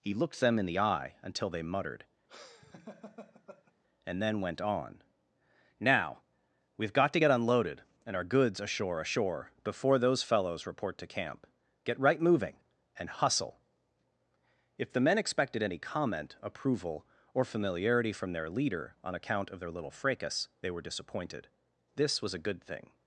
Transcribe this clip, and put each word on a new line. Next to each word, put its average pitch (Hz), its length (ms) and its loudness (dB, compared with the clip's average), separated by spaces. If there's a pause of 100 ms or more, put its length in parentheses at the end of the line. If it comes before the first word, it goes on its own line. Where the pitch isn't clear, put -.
He 101 140 -4
looked 147 240 -2
them 117 180 4
in 101 80 2
the 87 140 0
eye 92 420 0
until - 300 -4
they 82 100 -4
muttered, 82 440 -6 (2000)
and 92 160 -4
then 104 180 0
went 90 220 -2
on: 80 420 -4 (720)
"Now, 104 440 2 (560)
we've 107 160 -4
got 139 200 4
to 170 60 2
get 151 140 8
unloaded 117 500 4 (240)
and 107 100 -6
our 90 80 0
goods 107 360 2
ashore 92 420 -2
ashore 85 500 -2 (120)
before 131 340 4
those 123 240 4
fellows 90 460 0
report 90 320 -8
to 85 80 -12
camp. - 400 -8 (360)
Get 120 160 -2
right 151 220 4
moving, 160 360 4 (400)
and 87 120 -6
hustle!" - 500 0 (1200)
If - 160 -6
the 123 80 2
men 170 160 6
expected 131 460 0
any 92 160 -2
comment, 98 640 -4
approval, 90 640 -2 (260)
or 127 100 2
familiarity 107 680 0
from 90 200 -6
their 80 180 -4
leader 92 520 -2
on 90 120 -4
account 101 340 -4
of 95 100 -12
their 87 120 -8
little 82 200 -8
fracas, - 580 -4 (120)
they 92 80 -4
were 85 120 -6
disappointed. - 680 -8 (480)
This 143 260 0
was 92 140 -4
a 82 100 -10
good 101 180 -4
thing. - 280 -12 (140)